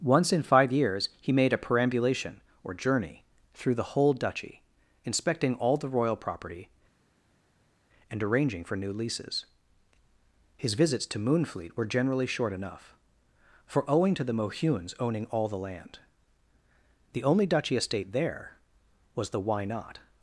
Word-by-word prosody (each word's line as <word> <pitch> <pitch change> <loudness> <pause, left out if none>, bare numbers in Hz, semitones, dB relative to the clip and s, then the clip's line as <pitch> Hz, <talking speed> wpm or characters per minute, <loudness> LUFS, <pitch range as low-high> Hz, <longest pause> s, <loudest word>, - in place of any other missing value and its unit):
Once 155 +6 +5
in 175 - +4
five 135 -1 +7
years 100 -9 +2
he - - -1
made 130 -1 +5
a - - +5
perambulation, 125 +1 +1 0.2
or 95 - -8
journey, 130 +5 -1 0.3
through 125 - 0
the 115 - -4
whole 140 +1 +5
duchy, 125 - -6 0.4
inspecting 160 -6 0
all 120 +5 +2
the 145 -2 -6
Royal 120 -3 +1
property, - - -9 1.4
and 110 -2 -5
arranging 120 -4 +1
for 100 +3 -5
new 100 +1 -5
leases. 115 +3 -4 1.1
His 105 - -2
visits 160 -8 +3
to 110 - -5
Moonfleet 120 - -1
were 115 - -1
generally 130 +3 +1
short 120 -5 -1
enough, 95 -4 -11 0.7
for 140 0 -1
owing 180 +6 +5
to 150 -5 -2
the 120 - -3
Mohunes 105 - -1
owning 115 -3 -3
all 110 -2 -2
the 100 - -6
land, 95 -4 -11 1.1
the - - -5
only 175 +9 +5
duchy 155 -7 +1
estate 115 - -2
there - - -3 0.6
was - - -4
the - - -3
Why 100 0 -2
Not? 110 0 -8
120 Hz, 150 wpm, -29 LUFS, 105-140 Hz, 1.4 s, five